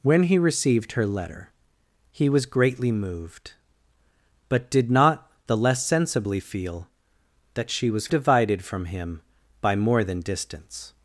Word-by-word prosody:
When 155 +6 +5
he 185 +1 +4
received 130 -9 +2
her 115 - 0
letter 90 -3 -7 0.6
he 145 - +1
was 140 -2 +3
greatly 125 -2 +1
moved, 90 -6 -7 1.0
but 125 -1 -1
did 130 -2 +2
not 155 +4 +5 0.2
the 115 - +1
less 125 +3 +2
sensibly 130 -11 0
feel 90 -3 -9 0.6
that - - -5
she 120 - -1
was 110 -1 -3
divided 115 - +2
from 95 -3 -7
him 85 -2 -9 0.4
by 100 -1 +1
more 110 +2 +2
than 95 -2 -5
distance. 85 - -8
115 Hz, 140 wpm, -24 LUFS, 95-130 Hz, 1.0 s, When